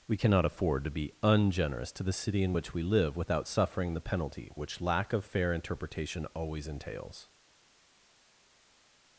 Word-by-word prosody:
We 110 - +1
cannot 95 -5 +5
afford 75 -7 0
to - - -1
be 75 -1 -5
ungenerous 95 - +4
to - - -6
the 95 0 0
city 100 +1 +1
in 90 -1 +1
which 85 - -2
we 85 - -2
live 85 -6 +3
without - - -1
suffering 90 -2 +1
the 80 - -4
penalty - - -4
which - - -7
lack 90 +6 +1
of 105 -3 +1
fair 90 -4 +1
interpretation 80 -1 -5
always 80 -2 -6
entails. 75 -2 -10
85 Hz, 155 wpm, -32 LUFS, 80-100 Hz, -, cannot